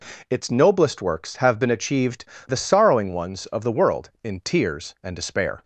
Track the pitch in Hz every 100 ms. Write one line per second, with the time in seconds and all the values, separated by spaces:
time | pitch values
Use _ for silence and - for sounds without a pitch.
0 | - - - 123 - 120 175 185 147 -
1 | 92 80 - - 127 110 123 113 - 139
2 | 127 123 - - - 131 - 190 214 123
3 | 98 87 85 98 - 113 113 117 175 71
4 | - _ 92 92 - 175 92 73 - _
5 | 90 87 - - 92 -